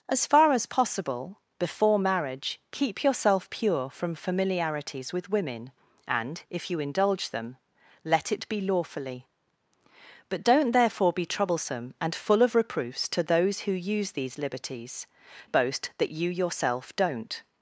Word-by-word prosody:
As 260 - +3
far 305 +1 +8
as 240 -4 +2
possible, 190 - -2 0.2
before 210 +4 +3
marriage, 175 -9 -1
keep 265 -9 -2
yourself 210 -9 +3
pure 170 - -1
from 170 +4 -5
familiarities 165 -7 -2
with 180 +2 -4
women, 130 - -3 0.3
and, 120 +8 -2
if 175 +1 -6
you 175 -4 -2
indulge 190 +7 +1
them, 115 +2 -7 0.5
let 160 +4 +2
it 210 - -3
be 215 -2 -2
lawfully." 145 -9 -3 1.0
But - - -5
don't 245 +1 +6
therefore 230 -7 +4
be 175 0 -3
troublesome 165 - -2
and 165 +1 -2
full 210 +1 +3
of 245 -1 +5
reproofs 210 - 0
to 175 - 0
those 175 +5 +2
who 200 - -1
use 200 +2 -2
these 130 -2 -5
liberties, 130 -3 -7 0.4
boast - - 0
that - - -1
you 170 +3 -1
yourself 175 -8 -2
don't. 150 - -2
175 Hz, 145 wpm, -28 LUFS, 140-205 Hz, 1.0 s, far